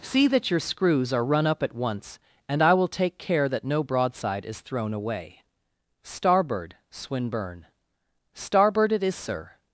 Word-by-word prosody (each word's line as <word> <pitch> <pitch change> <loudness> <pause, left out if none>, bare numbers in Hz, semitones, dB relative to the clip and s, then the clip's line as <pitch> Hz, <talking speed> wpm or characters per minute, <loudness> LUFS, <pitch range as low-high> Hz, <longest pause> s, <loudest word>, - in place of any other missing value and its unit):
See 270 +2 +4
that 260 -4 +2
your 170 -2 +2
screws 145 -7 +1
are 120 -2 +1
run 150 +4 +2
up 155 0 0
at - - -3
once, 115 -4 -6 0.3
and 145 +2 0
I 160 +3 +8
will 185 0 +3
take 180 0 -2
care 155 -6 +1
that 135 - -4
no 150 +4 0
broadside 125 -7 -2
is 110 -1 -10
thrown 110 -5 -5
away. 105 +1 -7 0.6
Starboard, 180 - 0
Swinburne." 110 - -6 0.7
"Starboard 215 +2 +3
it 210 -3 0
is, 190 -1 0
sir." 80 - -8
145 Hz, 160 wpm, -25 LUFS, 115-185 Hz, 0.7 s, I